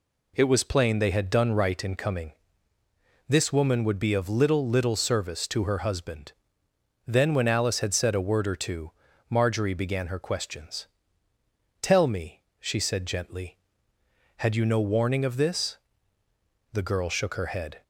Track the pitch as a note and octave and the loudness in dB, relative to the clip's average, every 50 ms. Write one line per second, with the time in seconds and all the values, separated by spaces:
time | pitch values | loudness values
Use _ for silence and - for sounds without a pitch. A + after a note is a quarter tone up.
0 | _ _ _ _ _ _ _ - C3+ C3 C3 A#2+ - _ - C#3+ B2+ A2+ A2 G#2+ | _ _ _ _ _ _ _ 0 4 4 4 2 2 _ 2 2 4 4 2 2
1 | G#2+ G2+ F2+ G#2+ G2+ F#2+ - A#2 A#2+ A#2+ A2 G#2 G2 F#2 F#2 - - F#2+ F#2 - | 2 2 2 0 0 2 2 2 4 4 2 2 2 2 0 -2 -4 -6 -6 -4
2 | - A2 F#2+ F2 E2 D#2+ - _ _ _ _ _ _ _ _ _ _ _ _ _ | -4 -4 -4 -4 -8 -10 -16 _ _ _ _ _ _ _ _ _ _ _ _ _
3 | _ _ _ _ _ - B2 D#3 - - - C#3 C#3+ C3+ B2+ A#2+ A2+ G#2+ G#2 F#2+ | _ _ _ _ _ 0 2 2 2 2 2 2 2 2 2 2 2 0 0 0
4 | G#2+ G#2+ G#2 G2 F2+ F#2+ G#2+ A#2 C#3+ D3 D#3 D3+ C3+ A#2 A2+ B2+ B2 A#2+ A2 G2+ | 0 2 2 0 0 0 2 2 4 4 4 0 0 2 0 2 2 2 0 0
5 | - - B2+ A2 F#2 F2 E2 - - - - A#2 G2+ G2+ G2+ F2+ F2 A2 G2 F2 | 0 0 0 0 0 -4 -8 -8 -8 -4 -2 -2 0 0 -2 -2 -2 -4 -4 -4
6 | - - E2 D#2 D2 - _ _ _ _ _ _ _ _ _ _ _ _ _ _ | -6 -10 -12 -12 -14 -20 _ _ _ _ _ _ _ _ _ _ _ _ _ _
7 | _ - A2 B2+ C#3+ D#3+ D#3 C3+ A#2+ A#2 A2+ A#2 A#2+ B2 A2 - - G#2 - - | _ 0 2 2 4 4 2 2 2 4 2 2 2 0 0 0 -2 -2 0 0
8 | - A#2 G2+ G2 F#2 F#2+ G#2+ A2 G2+ G2+ F#2 - - - F2+ E2 D#2 D#2 _ _ | 0 2 0 0 0 0 0 0 0 -2 -4 -4 -4 -6 -6 -6 -8 -12 _ _
9 | _ _ _ _ _ _ A2+ A#2 A#2+ A#2+ G#2 A2+ G#2+ G2 F#2 F2 G2 F2+ G2 F#2 | _ _ _ _ _ _ 0 2 2 2 2 0 -2 -2 -2 -2 -2 -2 -2 -4
10 | F2+ D#2+ F#2 F2+ - - G2+ F#2 - - - D2 D2+ - - - - _ _ _ | -4 -6 -8 -10 -4 -6 -6 -6 -4 -10 -12 -16 -14 -12 -12 -14 -14 _ _ _
11 | _ _ _ _ _ _ _ _ _ _ _ _ _ _ _ _ - - F#3+ F#3 | _ _ _ _ _ _ _ _ _ _ _ _ _ _ _ _ 2 4 6 6
12 | E3+ C3 G#2 F2+ E2 E2 - _ _ _ _ _ - - - G#2+ - - A2 F#2+ | 6 4 0 -4 -6 -10 -14 _ _ _ _ _ -8 -4 -4 -2 -2 -2 -4 -4
13 | F2+ - - F2+ F2 _ - F#2 F#2 F2 _ _ _ _ _ _ _ _ _ _ | -4 -4 -6 -6 -6 _ -10 -10 -10 -10 _ _ _ _ _ _ _ _ _ _
14 | _ _ _ _ _ _ _ - - A2+ G#2+ A2+ A2+ A2 A2+ A2 G#2+ G2+ G#2 A2+ | _ _ _ _ _ _ _ -2 -2 0 2 2 2 2 2 2 2 2 2 2
15 | A#2 A#2+ C3 C3+ C3+ C3 A#2+ B2 D3 E3 F3+ - - - - _ _ _ _ _ | 2 2 0 0 0 -2 0 0 -2 0 0 -4 -6 -6 -8 _ _ _ _ _
16 | _ _ _ _ _ _ _ _ _ _ _ _ _ _ - G#2+ F#2 - G2+ F#2 | _ _ _ _ _ _ _ _ _ _ _ _ _ _ -4 -4 -2 0 -2 -2
17 | F2+ E2+ - - - G2 - - F#2 - - F#2+ E2 D#2 D#2 - _ | -2 -2 -2 -4 -4 -4 -4 -6 -6 -4 -6 -6 -8 -8 -12 -16 _